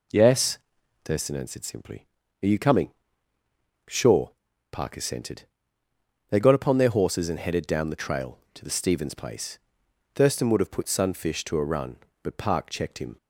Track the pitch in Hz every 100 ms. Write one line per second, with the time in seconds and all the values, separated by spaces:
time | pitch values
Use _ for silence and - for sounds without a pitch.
0 | _ 101 113 131 - - _ _ _ _
1 | - 78 - 71 62 64 - 57 - 52
2 | _ _ _ _ 98 104 139 113 76 _
3 | _ _ _ _ _ _ _ _ _ -
4 | 127 87 62 _ _ _ _ - 67 -
5 | - 62 - - _ _ _ _ _ _
6 | _ _ _ 104 131 135 151 131 127 110
7 | 90 - 85 78 - 85 78 80 80 76
8 | - 71 64 - _ - - - 92 82
9 | 73 - 62 55 - - _ _ _ _
10 | _ - 139 - 123 107 92 - - -
11 | 95 90 80 78 - 80 73 78 64 62
12 | _ _ 80 - 107 82 - - 78 -
13 | 62 -